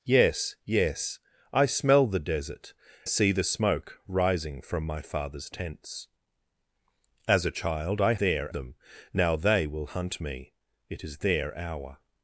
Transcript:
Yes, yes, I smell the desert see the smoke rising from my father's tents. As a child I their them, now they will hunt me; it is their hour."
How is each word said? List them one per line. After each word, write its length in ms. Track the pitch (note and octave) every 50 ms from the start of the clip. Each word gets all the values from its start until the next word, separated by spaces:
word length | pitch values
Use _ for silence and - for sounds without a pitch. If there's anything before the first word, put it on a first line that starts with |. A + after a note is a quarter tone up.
| _
Yes, 520 | B2 B2 B2+ A2 E2 D2+ - - - - _ _
yes, 540 | - G#2+ G#2 F#2 D#2 D2+ - - - - - _ _ _ _ _ _ -
I 120 | C3 C#3+
smell 420 | C#3 - - - C3+ C#3 C#3+ C3+
the 120 | A2 F#2+ F2+
desert 540 | D2 - D#2+ D2+ C#2+ D2+ - _ - - - _ _ - - _ _ -
see 240 | - - G#2+ G2
the 100 | F#2+ F#2+
smoke 580 | F2+ - - - A2 G#2 E2+ D2 - - - _ _
rising 540 | - F#2 F#2 F2+ F#2 F#2+ E2+ D#2 D#2 C#2+ C2
from 240 | - - - E2 D#2+
my 160 | D#2+ D#2 D#2
father's 480 | D2 - - D2+ C#2+ C#2+ C#2+ C#2+ - -
tents. 600 | - - F#2 E2 - - - - - - - _ _ _ _ _ _ _ _ _ _ _ _ _ _ _ _ _ _ _ _ _ _ _ _
As 180 | - G#2 F#2 E2
a 60 | E2+
child 500 | - - - E2+ D#2+ D2+ D#2 F2 G#2 G2+
I 140 | G2 G#2+ A#2
their 380 | G2+ G2+ F#2+ E2 C#2+ C#2+ -
them, 220 | - D2 C2 B1+ - _ _ - - - - _
now 240 | - F#2+ F2+ E2+ E2
they 300 | D#2 E2 G#2 A2 G2 D#2+
will 200 | D2 D2+ D#2 D2+
hunt 360 | C#2+ - F2+ F2+ F2+ - -
me; 320 | D#2+ D2 C2+ C2 C2+ _ _ _ _ _ _ _ _ _
it 140 | - -
is 160 | - D#2+ C#2+ -
their 380 | - G2 F2+ D#2 C#2 D2 -
hour." 420 | E2 F2 E2+ D#2+ D2 C2+ C2+ C#2 _ _ _ _ _